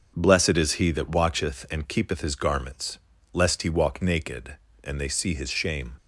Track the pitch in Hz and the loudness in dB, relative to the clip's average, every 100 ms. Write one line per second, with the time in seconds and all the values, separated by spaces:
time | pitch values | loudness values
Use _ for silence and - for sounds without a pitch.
0 | _ - 87 92 - 87 78 - 87 78 | _ 2 6 8 6 4 2 2 0 0
1 | - 85 82 - 76 - - 80 - - | 0 2 2 0 -4 -6 -8 -8 -4 -4
2 | 107 90 76 73 76 71 64 - - - | -2 -4 -4 -2 -2 -2 -6 -10 -10 -10
3 | _ _ _ 85 90 - 85 80 76 - | _ _ _ 2 2 2 0 2 0 0
4 | 90 85 - 62 - - _ - 71 71 | 0 0 -2 -12 -14 -20 _ -16 -8 -6
5 | 69 - 95 76 65 - 92 76 60 64 | -4 -4 -2 -4 -4 -4 -4 -6 -8 -14